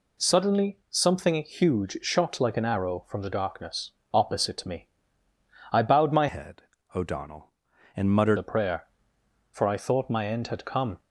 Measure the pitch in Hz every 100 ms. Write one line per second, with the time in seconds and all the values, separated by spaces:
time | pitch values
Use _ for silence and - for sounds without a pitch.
0 | _ _ - 180 196 202 202 - _ -
1 | 185 185 180 160 147 - 180 113 98 -
2 | - - 170 - 120 117 113 104 92 90
3 | _ 104 98 101 95 - 87 - - _
4 | _ 110 - 101 - - - 85 _ _
5 | _ _ _ _ _ - - 113 117 139
6 | 156 151 147 - 78 - _ _ _ 90
7 | 87 73 71 76 _ _ _ _ _ -
8 | 98 101 107 104 - 113 98 82 _ _
9 | _ _ _ _ _ - 104 101 - 131
10 | 135 113 104 117 113 107 - 131 131 87
11 | _